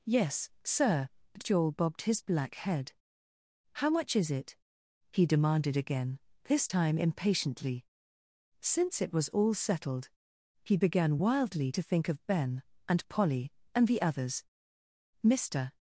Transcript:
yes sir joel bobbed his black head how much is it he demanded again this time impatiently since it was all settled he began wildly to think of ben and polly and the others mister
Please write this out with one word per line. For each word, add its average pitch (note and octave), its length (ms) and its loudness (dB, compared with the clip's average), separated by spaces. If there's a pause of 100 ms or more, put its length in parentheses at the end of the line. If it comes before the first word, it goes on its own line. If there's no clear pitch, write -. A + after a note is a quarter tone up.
yes G#3+ 440 0 (140)
sir E3 460 0 (340)
joel E3 280 2
bobbed E3 320 -2
his A3 180 0
black D3+ 340 -2
head D3 380 -4 (800)
how D4 160 0
much D#4+ 260 -2
is E3+ 160 2
it - 240 -6 (560)
he F3+ 140 4
demanded D3+ 520 2
again C3+ 420 -4 (260)
this C#4+ 220 0
time D#3+ 320 0
impatiently D3+ 880 -2 (760)
since - 400 -2
it - 120 -4
was D#3+ 160 0
all G#3 260 2
settled C3+ 540 -4 (540)
he G3+ 140 2
began E3 420 2
wildly F#3+ 560 0
to F3 120 -4
think E3 260 0
of D3+ 180 -4
ben C3 380 -2 (240)
and - 200 0
polly C#3 440 0 (220)
and A#3+ 140 4
the A#3+ 140 0
others C3+ 420 -2 (800)
mister F3+ 520 0 (180)